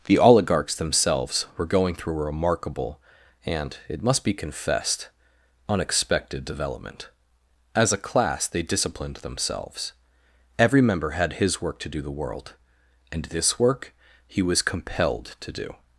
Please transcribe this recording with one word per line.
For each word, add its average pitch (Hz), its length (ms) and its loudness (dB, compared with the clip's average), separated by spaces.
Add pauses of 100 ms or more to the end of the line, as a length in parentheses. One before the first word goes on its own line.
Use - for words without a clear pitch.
The - 140 6
oligarchs 87 560 6
themselves 73 680 0 (120)
were 85 80 -2
going 92 300 2
through 80 240 -4
a 76 60 -2
remarkable 76 760 -2 (440)
and, 76 340 -4 (100)
it 78 160 -8
must 123 200 2
be 110 100 0
confessed, - 760 -4 (580)
unexpected 78 800 -2
development. - 640 -8 (680)
As 110 160 4
a 101 120 -2
class, 95 440 0
they 87 140 -2
disciplined 76 540 -4
themselves. - 760 -8 (640)
Every 127 240 8
member 85 300 2
had 82 220 0
his - 280 0
work 82 180 -6
to - 100 -10
do 73 120 -4
the 71 80 -8
world, 71 440 -8 (580)
and 80 140 -4
this - 320 -2
work 127 360 2 (340)
he - 140 0
was 87 200 2
compelled 73 760 -2
to - 120 -12
do. - 220 -8 (240)